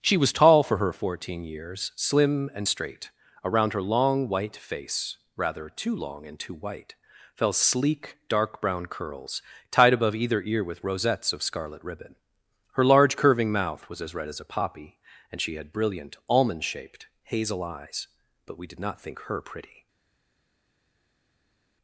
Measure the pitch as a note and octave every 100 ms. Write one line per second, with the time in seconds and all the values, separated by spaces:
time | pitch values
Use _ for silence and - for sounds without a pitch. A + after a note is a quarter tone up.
0 | - G3 C3+ - D#3+ D#3 - G2 F#2+ -
1 | G2 F2+ - F2 E2 D#2 E2 G2 - -
2 | - C#3+ C#3+ C#3+ C#3 G#2 G2+ - D2 -
3 | - _ _ - F#2+ A2 A2 G#2 F#2+ A2+
4 | C3+ C3+ B2+ F#2+ G#2 - - D2+ C2+ -
5 | - - _ - E2+ D#2 D#2 - A#3 G#3
6 | D2 D2 D2+ D2+ - E2 G2+ F2 - -
7 | _ - - - A2 - - B2+ C#3+ D#3
8 | - - _ G#2+ G#2+ - G2+ F2+ F2 -
9 | D#2+ C#2 C2+ - - - _ - B2 A#2+
10 | A2 A2 A#2 A2 F#2+ A2 F2 E2+ G2 F#2+
11 | A2+ F#2+ - D#2 - E2+ D#2 D2+ E2+ E2+
12 | - - _ _ _ _ _ - C3 C#3
13 | C#3 - C#3+ A#2+ A2 G#2 F2+ D2+ - E2+
14 | D#2+ E2+ D2+ D#2 - - G2 D#2+ D2+ _
15 | - - _ E2+ - D#2 D2+ G#2 G#2+ F2+
16 | D2 - - B2 B2 E2 - C#2+ C2 -
17 | - _ - A2 G#2+ F#2+ F2 D2+ C#2+ -
18 | - _ _ _ - E2 F2 - G2+ -
19 | - C2 - F#2+ - E2 - - _ _
20 | _ _ _ _ _ _ _ _ _ _
21 | _ _ _ _ _ _ _ _